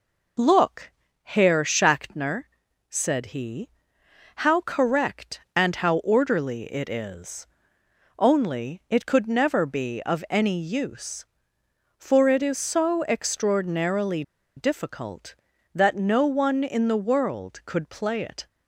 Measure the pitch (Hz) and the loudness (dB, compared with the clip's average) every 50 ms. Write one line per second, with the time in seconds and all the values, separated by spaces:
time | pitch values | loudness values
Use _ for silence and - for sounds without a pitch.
0 | _ _ _ _ _ _ _ - 240 277 370 370 - - _ - - - _ _ | _ _ _ _ _ _ _ 0 4 6 6 6 4 2 _ -16 -20 -20 _ _
1 | _ _ _ _ _ - - 214 190 180 165 156 151 - - - 185 160 151 - | _ _ _ _ _ -2 2 4 4 6 4 2 0 0 0 4 4 4 4 2
2 | - - - 156 139 143 165 240 294 _ _ _ _ _ _ _ _ _ - - | -4 -14 -8 -6 -4 -4 -4 -6 -10 _ _ _ _ _ _ _ _ _ -8 -4
3 | - - 143 127 123 - - 139 123 113 113 139 233 _ _ _ _ _ _ _ | -2 -2 -2 -2 -4 -6 -10 -8 -8 -8 -8 -10 -12 _ _ _ _ _ _ _
4 | _ _ _ _ - - _ - - 302 320 349 - - - - 262 233 254 285 | _ _ _ _ -20 -20 _ -2 2 2 2 2 0 -4 0 0 2 2 2 0
5 | 277 - - - - _ - - _ _ _ 175 185 180 175 - - 175 165 165 | -2 -2 -6 -10 -18 _ -18 -18 _ _ _ 0 2 2 0 0 0 2 2 2
6 | - 190 214 247 277 269 233 170 139 135 120 117 110 - - 139 139 - 110 117 | 2 2 2 2 4 2 0 -2 -2 -4 -6 -8 -8 -8 -6 -6 -6 -4 -6 -6
7 | 110 101 92 87 90 - - - - _ _ _ _ _ _ _ _ _ _ _ | -6 -8 -12 -14 -16 -16 -16 -16 -18 _ _ _ _ _ _ _ _ _ _ _
8 | _ _ _ - 190 240 311 294 247 175 135 120 117 127 160 - _ _ - 240 | _ _ _ 4 4 4 6 4 2 0 -2 -4 -6 -8 -10 -12 _ _ -2 -2
9 | - - - 262 208 220 226 240 269 302 - 220 165 139 139 139 131 123 117 110 | 0 2 2 2 2 2 0 2 2 2 2 0 0 0 -2 -4 -4 -4 -6 -6
10 | - - 170 156 - - - 208 214 208 185 175 165 160 202 277 269 156 - - | -2 -2 -4 -4 -2 -2 0 2 2 2 0 -2 -4 -4 -4 -4 -4 -4 -8 -12
11 | - - - - - _ _ _ _ _ _ _ _ _ _ _ _ _ _ _ | -12 -12 -12 -14 -16 _ _ _ _ _ _ _ _ _ _ _ _ _ _ _
12 | - - 262 269 269 269 262 262 285 285 269 - - - - 330 320 330 339 339 | 0 4 4 6 6 6 4 2 0 -2 -4 -4 -6 -2 0 0 2 2 0 -2
13 | - - 226 - - - - - 220 208 202 196 185 180 170 165 165 175 190 202 | 0 -2 -2 -2 -2 -8 -4 -2 0 0 0 0 0 -2 -2 -2 0 0 0 -2
14 | 202 196 180 160 147 _ _ _ _ _ _ 135 - 269 302 - - - - - | -2 -2 -4 -4 -6 _ _ _ _ _ _ -2 -2 -2 -2 -2 -8 -10 -10 -10
15 | 123 104 92 - - - - _ _ _ _ _ _ _ _ 175 196 196 - 196 | -10 -10 -10 -12 -16 -20 -20 _ _ _ _ _ _ _ _ 2 2 2 2 0
16 | 196 196 214 240 285 294 262 277 277 277 269 269 277 269 - 233 226 226 220 214 | 0 2 2 2 2 2 2 0 0 0 0 0 -2 -2 0 0 0 2 0 0
17 | 190 214 254 285 269 196 123 104 92 92 - - _ - - 170 156 _ - - | 0 0 0 0 0 -2 -4 -6 -10 -12 -16 -18 _ -4 -4 -4 -4 _ -10 -6
18 | 208 208 226 226 175 - - - - _ _ _ _ | -6 -4 -4 -4 -6 -8 -12 -16 -18 _ _ _ _